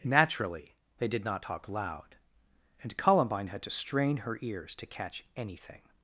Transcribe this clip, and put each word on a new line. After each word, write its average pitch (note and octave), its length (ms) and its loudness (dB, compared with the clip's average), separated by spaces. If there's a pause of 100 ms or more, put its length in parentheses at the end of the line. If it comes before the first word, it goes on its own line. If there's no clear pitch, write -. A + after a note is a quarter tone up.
Naturally A#2+ 720 2 (220)
they A#2+ 100 0
did A2 160 0
not G2 200 -4
talk - 260 -8
loud, G2 480 -8 (680)
and - 140 -8
Columbine A2 520 6
had F#2+ 160 -8
to - 60 -10
strain C#3 480 0
her A2+ 240 -4
ears G2 340 -6
to - 100 -10
catch - 400 -10 (100)
anything. - 540 -10 (140)